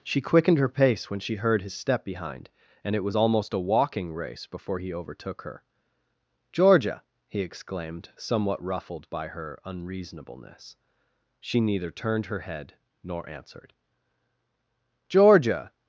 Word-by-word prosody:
She 140 - -1
quickened 165 +4 +5
her 135 -2 +2
pace 130 -3 +2
when 100 - -5
she 110 +3 -4
heard 110 0 +1
his 100 -1 -10
step - - -1
behind - - -10 0.3
and 100 +1 -2
it 105 - -1
was 100 +2 -2
almost 110 -1 +2
a - - 0
walking 95 - 0
race 85 - -9
before 95 -2 -7
he 90 0 -7
overtook 85 -1 -9
her. - - -13 0.9
"Georgia," 185 0 +5 0.2
he 100 - -4
exclaimed, 85 -2 -9
somewhat 105 -5 -2
ruffled 90 0 -7
by - - -7
her - - -11
unreasonableness. 90 -9 -12 0.6
She 120 - 0
neither 100 -6 -1
turned 110 0 -3
her - - -5
head - - -11 0.3
nor 85 -1 -8
answered. - - -16 1.4
"Georgia!" 195 - +7
100 Hz, 140 wpm, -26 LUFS, 90-115 Hz, 1.4 s, Georgia